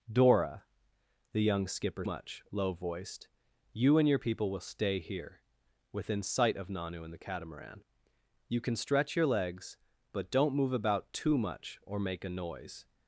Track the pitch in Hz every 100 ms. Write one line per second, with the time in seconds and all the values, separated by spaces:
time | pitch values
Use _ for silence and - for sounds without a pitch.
0 | - 110 127 107 78 73 _ _ _ _
1 | _ _ _ 107 107 98 95 - 101 95
2 | 92 80 - - _ 98 95 87 87 87
3 | 95 - - _ _ _ _ 110 131 156
4 | 151 139 120 110 101 95 - - 101 98
5 | 85 95 - - _ _ _ _ _ 104
6 | 95 101 95 - 117 95 95 95 82 85
7 | 82 82 - 90 82 76 - 101 _ _
8 | _ _ _ _ _ 120 123 113 - 139
9 | 147 170 156 110 90 90 - - _ _
10 | _ 101 92 131 147 139 135 127 107 101
11 | - - 156 143 98 69 - - - 104
12 | 95 92 95 90 87 67 - - - _